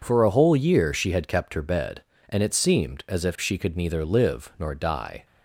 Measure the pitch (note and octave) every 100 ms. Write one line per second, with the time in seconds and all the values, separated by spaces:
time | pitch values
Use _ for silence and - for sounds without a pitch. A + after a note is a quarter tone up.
0 | - A#2+ G#2+ G#2+ E3 D3 D#3 E3 D#2 C#2
1 | G2 F2 D#2+ F2+ - - D2+ F2 C2 -
2 | _ _ _ G2+ G#2+ - F3 D#3+ C2 C#2
3 | - F#2 F2+ - - F#2+ G2 D#2+ E2+ E2
4 | D#2 A2+ G#2 A#1+ - - D#2 D2+ E2 C#2+
5 | G1+ G1+ _ _